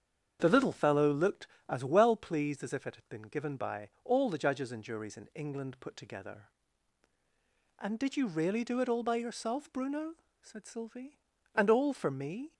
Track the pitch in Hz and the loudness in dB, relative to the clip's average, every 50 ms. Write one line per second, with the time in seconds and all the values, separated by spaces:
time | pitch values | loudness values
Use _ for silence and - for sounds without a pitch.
0 | _ _ _ _ _ _ _ _ - 170 202 277 262 208 - - - 147 147 147 | _ _ _ _ _ _ _ _ 4 6 6 6 4 2 -2 2 2 4 4 6
1 | 147 147 147 143 170 202 - _ - _ - _ _ - - 123 135 127 156 196 | 4 4 4 2 0 0 0 _ -16 _ -20 _ _ -6 -6 -4 -2 4 6 6
2 | 226 240 226 - - - 175 151 147 147 143 - - 120 143 131 - 127 - - | 6 6 4 0 -2 -4 -2 -2 -2 -2 -4 -6 -6 -6 -6 -6 -6 -8 -12 -12
3 | _ _ 123 113 107 107 - 151 135 151 139 127 - 104 107 104 104 - _ _ | _ _ -14 -14 -14 -8 -8 -6 -6 -6 -6 -4 -4 -6 -6 -8 -10 -14 _ _
4 | _ - 240 269 277 233 170 147 - 143 139 135 139 110 123 110 107 - 113 107 | _ 0 2 2 2 0 -2 0 0 0 0 0 -4 -6 -6 -10 -8 -8 -6 -6
5 | 107 104 - 107 101 - _ - 147 147 139 139 135 131 123 _ - - - - | -6 -8 -10 -12 -16 -14 _ -8 -8 -6 -6 -6 -8 -8 -10 _ -12 -12 -12 -12
6 | - 101 117 98 98 98 101 101 - _ _ _ _ _ _ _ _ _ _ _ | -14 -12 -12 -10 -10 -12 -14 -14 -20 _ _ _ _ _ _ _ _ _ _ _
7 | _ _ _ _ _ _ _ _ _ _ _ _ _ _ _ - - 202 220 220 | _ _ _ _ _ _ _ _ _ _ _ _ _ _ _ -8 -4 -4 -2 -2
8 | 269 269 - 294 269 208 156 160 160 180 202 233 240 233 240 247 254 247 233 233 | -2 -2 0 0 -2 0 0 2 2 2 2 0 -2 0 0 0 0 0 0 0
9 | 233 240 233 233 233 240 - - - 226 233 285 285 - - 254 262 277 285 302 | 0 0 0 0 -2 -6 -8 -6 -4 -4 -4 -4 -6 -8 -6 -6 -4 -4 -4 -4
10 | 311 320 330 _ _ _ _ _ _ - - 220 - - - 233 226 220 - 247 | -6 -8 -10 _ _ _ _ _ _ -18 -18 -16 -16 -12 -10 -10 -10 -10 -12 -14
11 | 254 285 294 _ _ _ _ _ _ _ _ 220 202 202 220 247 285 294 254 - | -16 -16 _ _ _ _ _ _ _ _ _ 4 6 8 8 6 6 2 0 0
12 | - 151 139 135 139 143 175 233 277 320 _ | -2 -2 0 0 -4 -6 -6 -8 -10 -10 _